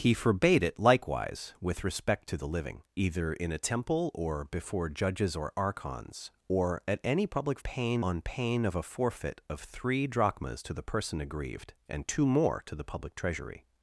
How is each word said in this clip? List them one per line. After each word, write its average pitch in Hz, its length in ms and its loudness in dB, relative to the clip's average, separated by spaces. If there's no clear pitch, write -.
He 120 140 6
forbade 127 480 6
it 82 160 -2
likewise 98 800 2
with 87 220 -2
respect - 460 0
to - 60 -2
the 71 120 -6
living, 73 340 -4
either 85 380 0
in 85 180 -2
a 78 80 -4
temple 160 560 0
or 78 300 -2
before 85 440 -2
judges 92 460 0
or 76 200 -4
archons, - 760 -4
or 90 400 2
at 98 160 0
any 165 240 2
public 143 340 -2
pain 120 440 0
on 90 200 0
pain 120 440 0
of 90 120 2
a 85 40 2
forfeit - 680 -2
of 76 100 -6
three 131 480 -2
drachmas 120 560 0
to - 100 -6
the - 100 -4
person 98 360 -2
aggrieved, 71 540 -6
and 147 180 -4
two - 180 2
more 135 400 4
to - 120 -10
the 73 80 -8
public - 280 -8
treasury. 71 520 -4